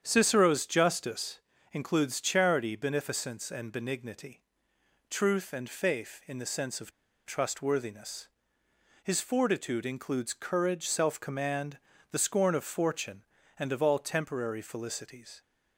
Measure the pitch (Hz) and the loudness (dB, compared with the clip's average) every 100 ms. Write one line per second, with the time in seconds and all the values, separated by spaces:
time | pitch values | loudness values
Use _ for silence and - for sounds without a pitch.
0 | - 226 214 220 180 147 - 165 170 170 | 4 4 6 8 8 6 2 4 4 4
1 | 123 110 - - _ _ _ 151 135 165 | -6 -6 -8 -10 _ _ _ -8 0 2
2 | 139 - - 190 185 156 113 107 143 143 | 2 0 0 4 4 4 0 -4 -2 -2
3 | - - 135 113 - 127 117 117 117 131 | -2 -6 -6 -8 -10 -8 -8 -6 -4 -6
4 | 120 98 143 - _ _ _ _ _ _ | -8 -12 -14 -16 _ _ _ _ _ _
5 | _ - 202 196 - 135 123 - 190 131 | _ 2 2 2 -2 -8 -8 0 0 0
6 | 104 - - 131 120 - 131 - 110 _ | -4 -16 -12 -8 -6 -4 -4 -6 -12 _
7 | _ _ - - 131 - 139 139 120 104 | _ _ -6 -2 -2 0 0 0 -2 -10
8 | - - - _ _ _ _ _ _ _ | -14 -14 -16 _ _ _ _ _ _ _
9 | - 175 - 254 247 180 - 120 127 131 | -2 -2 0 2 4 2 0 -2 -2 -8
10 | - 135 117 - - 180 180 180 - - | -2 -2 -2 -8 -2 0 0 -2 -4 2
11 | 160 - - 135 143 143 143 139 _ _ | 2 0 -6 -4 -2 -2 -4 -12 _ _
12 | _ 156 - 202 190 156 - - 165 - | _ -2 0 4 4 2 -2 0 0 0
13 | - 98 _ _ _ - 139 131 151 143 | -8 -10 _ _ _ -8 -4 2 4 4
14 | - 165 156 135 117 110 - 117 117 - | 2 -2 -2 -4 -2 -4 -8 -8 -6 -8
15 | 110 127 113 - _ _ _ | -10 -16 -20 -20 _ _ _